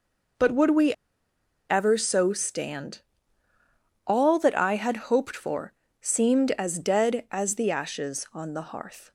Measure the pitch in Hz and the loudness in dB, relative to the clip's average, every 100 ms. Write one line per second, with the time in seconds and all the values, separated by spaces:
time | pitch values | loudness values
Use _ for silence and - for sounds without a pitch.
0 | _ _ _ _ 247 240 302 302 302 - | _ _ _ _ 2 4 4 4 2 0
1 | _ _ _ _ _ _ _ 190 208 220 | _ _ _ _ _ _ _ 0 2 0
2 | - 190 185 202 - - 143 147 143 - | 0 2 2 0 -6 -6 -8 -8 -12 -16
3 | _ _ _ _ _ _ _ _ _ _ | _ _ _ _ _ _ _ _ _ _
4 | - 220 285 330 302 - 185 208 226 226 | -2 2 4 4 2 2 0 0 -2 -4
5 | - 247 277 - - 147 - _ _ _ | 0 0 0 -10 -6 -6 -8 _ _ _
6 | - - 233 262 262 - 185 170 190 196 | -4 0 2 4 2 -2 -4 -4 0 2
7 | 233 233 - 190 196 208 214 156 147 - | 2 -2 -6 -6 -4 -2 -2 -2 -6 -8
8 | 143 139 - 160 160 151 160 - - - | -8 -8 -12 -10 -8 -8 -10 -12 -12 -16
9 | - | -20